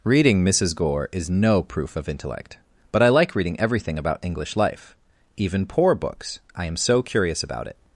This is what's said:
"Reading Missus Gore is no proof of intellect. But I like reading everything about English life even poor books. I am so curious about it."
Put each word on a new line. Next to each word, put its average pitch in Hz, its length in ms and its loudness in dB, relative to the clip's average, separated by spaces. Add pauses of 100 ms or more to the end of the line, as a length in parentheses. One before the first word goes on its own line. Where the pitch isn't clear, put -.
"Reading 120 400 4
Missus 92 300 2
Gore 73 380 -2
is 82 180 -6
no 98 320 4
proof - 340 -8
of 76 140 -6
intellect. - 480 -10 (340)
But 110 120 4
I 123 60 6
like 156 260 4
reading 87 240 -2
everything 110 400 -2
about 78 260 -4
English 78 300 -6
life - 400 -2 (420)
even 95 300 0
poor 175 260 2
books. - 460 -6 (160)
I 90 100 -6
am 82 100 -6
so 123 280 2
curious 90 400 -2
about 58 240 -8
it." - 100 -16 (180)